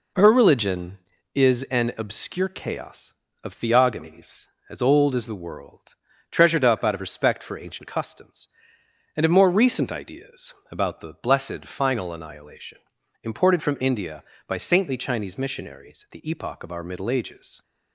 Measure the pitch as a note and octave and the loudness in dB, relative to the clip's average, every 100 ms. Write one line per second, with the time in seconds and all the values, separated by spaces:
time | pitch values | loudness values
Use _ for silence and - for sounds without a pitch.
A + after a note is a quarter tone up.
0 | _ - G#3 B3 G#3 C3 G2+ F#2 F2 G2 | _ 6 6 8 6 6 0 -2 -6 -12
1 | _ _ _ C#3 C3 A#2+ C3 B2+ A#2 - | _ _ _ 4 4 4 0 0 0 -4
2 | G#2+ - - F3 F#3+ F#3+ A#2 D2 C2 - | -8 -6 -8 -4 -4 -4 -8 -8 -10 -14
3 | - _ _ _ G2+ - A#2 A#2+ B2+ F#2+ | -18 _ _ _ -14 -6 2 4 4 0
4 | D#2+ D#2+ - - - _ _ F2 B2 D3 | -12 -18 -20 -20 -20 _ _ -2 2 4
5 | C#3+ B2+ A2+ G2+ E2+ D2+ C#2 - _ _ | 4 0 -4 -10 -10 -12 -16 -20 _ _
6 | _ _ _ - E3 D#3 B2+ A2 A2+ F#2+ | _ _ _ 4 4 6 4 4 0 -2
7 | F#2+ - C3 A2+ - F2+ F2 - - - | -6 0 0 0 -8 -10 -10 -14 -6 -6
8 | - - - - - _ _ _ _ _ | -6 -14 -18 -18 -20 _ _ _ _ _
9 | _ - D#3+ F3+ F#3+ F3+ B3 - C3 D#2 | _ -2 4 6 6 6 4 2 -2 -4
10 | C#2+ D2+ - - - - _ F2 F#2+ - | -10 -16 -16 -16 -16 -18 _ -2 -2 -2
11 | D#2+ D2+ A#2 C3 - E2+ - - C3+ B2 | -14 -8 0 0 0 -8 -10 -2 -2 0
12 | F2+ E2 D#2 D2+ D2 - - - _ _ | -4 -8 -10 -14 -18 -18 -18 -18 _ _
13 | _ _ A#2 A2 F#3 F3 D3 C#3+ C3 A#2 | _ _ -10 0 2 2 0 0 0 -2
14 | E2+ D2+ _ _ _ F#2 - F3 E3+ C3 | -4 -10 _ _ _ -6 0 0 0 -6
15 | - A#2+ G2 G#2+ C3+ - F2+ C2+ C#2 - | -4 -4 -4 -6 -6 -6 -10 -14 -20 -20
16 | - E2 D#3 D#3+ E2 D2+ E2 E2+ E2+ F2+ | -20 -12 -8 -6 -8 -10 -10 -8 -8 -6
17 | G2+ C3 - - - - _ _ _ | -2 -2 -4 -14 -20 -20 _ _ _